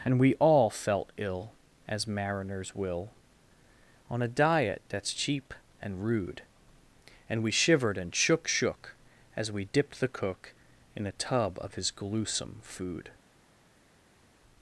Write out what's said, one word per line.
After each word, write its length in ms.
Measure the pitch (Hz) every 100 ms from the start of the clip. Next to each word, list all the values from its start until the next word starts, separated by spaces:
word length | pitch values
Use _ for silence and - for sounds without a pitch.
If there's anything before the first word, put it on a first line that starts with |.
And 160 | 131 127
we 140 | 131
all 340 | - 156 151 110
felt 420 | - - 98 - -
ill 340 | 101 92 110 - _ _ -
as 200 | 107 110
mariners 640 | 101 101 101 95 95 92
will, 360 | - 95 87 104 - _ _ _ _ - - - - -
On 140 | 123
a 40 | 120
diet 540 | 123 151 165 107 - _
that's 240 | 101 -
cheap 400 | - - 143 _ - _ _
and 240 | 101 92
rude; 380 | 110 113 90 - - _ - - _ _ - - -
And 140 | 113
we 80 | 110
shivered 480 | - - 160 117 98
and 160 | 87
shook 320 | - - 160 -
shook 480 | - 110 - - - - - - -
as 140 | 110
we 140 | 101
dipped 340 | 98 143 143 -
the 80 | 127
cook 460 | - 98 92 - - - - -
In 100 | -
a 60 | 98
tub 480 | - - 127 101 92
of 140 | -
his 160 | - 92
gluesome 720 | - 101 110 104 - - 101
food. 460 | - - 92 82 - - _ _ _ _ _ _ _ _ _ _ _ _ - _